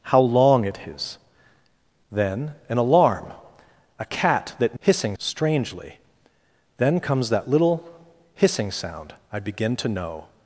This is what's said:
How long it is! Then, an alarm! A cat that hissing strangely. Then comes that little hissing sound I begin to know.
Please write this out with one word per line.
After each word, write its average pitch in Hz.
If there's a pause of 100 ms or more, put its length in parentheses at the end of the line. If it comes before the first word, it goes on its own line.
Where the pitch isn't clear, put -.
How -
long 127
it 98
is! - (920)
Then, 104 (160)
an 120
alarm! 123 (760)
A 113
cat -
that 120
hissing 117
strangely. 120 (800)
Then 147
comes 131
that 110
little 165 (480)
hissing 113
sound 80 (180)
I 104
begin 110
to -
know. 85 (200)